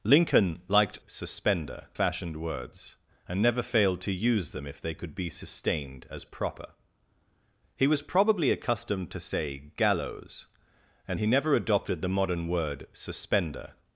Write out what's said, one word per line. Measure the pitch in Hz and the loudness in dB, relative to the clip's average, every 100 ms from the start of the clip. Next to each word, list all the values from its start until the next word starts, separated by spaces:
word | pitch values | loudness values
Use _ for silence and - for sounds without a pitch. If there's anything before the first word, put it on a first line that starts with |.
Lincoln | - 156 170 127 92 80 - | 6 4 6 4 4 -2 2
liked | 101 104 - | 2 2 -4
suspender | - - 87 - 110 92 71 60 - | -8 -6 -4 0 0 0 -2 -10 -12
fashioned | - 95 80 87 78 | -2 -2 0 -6 -4
words, | 80 69 62 - - - _ _ - | -4 -4 -8 -14 -18 -18 _ _ -4
and | 92 | 2
never | 117 117 | 2 2
failed | 110 113 101 90 | 0 4 4 2
to | - | -2
use | 92 117 113 82 | 0 2 2 0
them | 76 71 | -6 -8
if | - | -6
they | 82 | -6
could | 82 82 | -6 -8
be | 76 87 | -4 -4
sustained | - 82 - 107 82 69 67 - | -4 -4 -2 0 -2 -6 -12 -12
as | 71 | -12
proper. | - - 95 - - _ _ _ _ _ _ _ _ _ _ _ | -12 -6 -6 -6 -16 _ _ _ _ _ _ _ _ _ _ _
He | 135 | 2
was | 147 | 2
probably | - 185 208 190 143 | 2 2 4 2 2
accustomed | 101 - 117 - 98 90 | 2 0 -2 -2 -4 -2
to | 92 | -4
say | - 90 76 69 73 - | -2 0 -2 -6 -12 0
'gallows,' | 107 92 67 50 50 - - _ _ _ _ _ - | 2 2 -2 -8 -12 -16 -16 _ _ _ _ _ -6
and | 92 | 0
he | 107 | 2
never | 127 151 | 2 4
adopted | 131 95 101 - 85 | 2 4 2 2 -2
the | 90 | 0
modern | 98 95 87 85 | 0 0 0 0
word | 87 78 71 - | 0 0 -6 -10
'suspender.'" | - - - - 104 82 67 - - _ | -6 -4 -4 0 0 0 -8 -12 -18 _